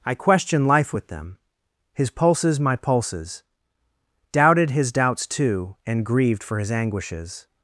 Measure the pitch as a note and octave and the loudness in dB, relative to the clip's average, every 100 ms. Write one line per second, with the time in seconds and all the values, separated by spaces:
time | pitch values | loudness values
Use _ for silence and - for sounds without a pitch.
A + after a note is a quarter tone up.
0 | - B2+ - F#3+ - D#3 C#3 D3 C#3+ A2 | -4 -2 2 2 2 0 4 2 2 -6
1 | - D#2+ D#2+ F#2+ _ _ _ _ _ - | -8 -12 -12 -16 _ _ _ _ _ -4
2 | C3 - E3+ E3+ E3 C#3+ C#3+ B2+ - B2 | -4 2 2 2 0 0 0 -2 0 0
3 | - F2 D#2+ - _ _ _ _ _ _ | -2 -8 -10 -16 _ _ _ _ _ _
4 | _ _ _ D3 D3+ E3+ D#3+ C3+ C3 C3 | _ _ _ 4 6 6 2 0 0 0
5 | B2+ A#2 - - C3+ G2 F#2 - - A2+ | 0 -2 -8 -2 0 0 -4 -10 -4 -4
6 | G#2+ B2+ B2+ G#2 - G#2+ G#2 A2+ A2+ G2 | 0 2 2 0 -4 -4 -2 -2 -2 -4
7 | - E2 E2+ - _ _ | -6 -10 -10 -16 _ _